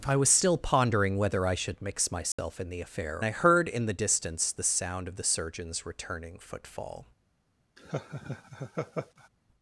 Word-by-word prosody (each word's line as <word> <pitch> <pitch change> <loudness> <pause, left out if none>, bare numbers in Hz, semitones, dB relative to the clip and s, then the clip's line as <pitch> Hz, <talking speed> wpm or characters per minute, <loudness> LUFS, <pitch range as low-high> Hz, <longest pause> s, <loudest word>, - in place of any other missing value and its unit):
I 135 - +3
was 140 -1 +5
still 175 +3 +7
pondering 110 -9 +2
whether 100 -2 0
I 90 0 +1
should - - -5
mix - - -1
myself - - -5
in 95 -2 -8
the 90 0 -9
affair 80 -1 -8
I 110 - +1
heard 175 +8 +5
in 120 -1 -3
the 110 - -2
distance 80 -1 +1
the - - -11
sound 90 -1 0
of 95 - -13
the - - -10
surgeon's 80 +1 -2
returning 85 0 -11
footfall. - - -14
95 Hz, 150 wpm, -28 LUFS, 85-120 Hz, -, still